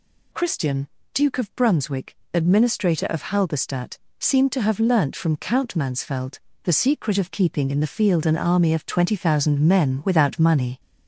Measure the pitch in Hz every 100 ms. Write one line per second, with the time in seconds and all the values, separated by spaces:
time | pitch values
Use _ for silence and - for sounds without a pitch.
0 | _ _ _ - 339 - 151 139 139 -
1 | _ - 285 - 214 - 247 165 - 135
2 | - _ _ 175 165 202 240 - 180 160
3 | - 156 - 202 185 139 - 131 123 -
4 | - _ - 262 269 269 208 202 226 240
5 | 151 - 165 151 - 247 262 165 135 123
6 | - 131 131 - - - - - 254 302
7 | - 202 180 - 180 - 135 143 151 -
8 | 214 170 156 160 175 180 165 160 - -
9 | 175 208 170 151 147 143 156 190 139 131
10 | 170 170 143 - 165 151 127 131 _ _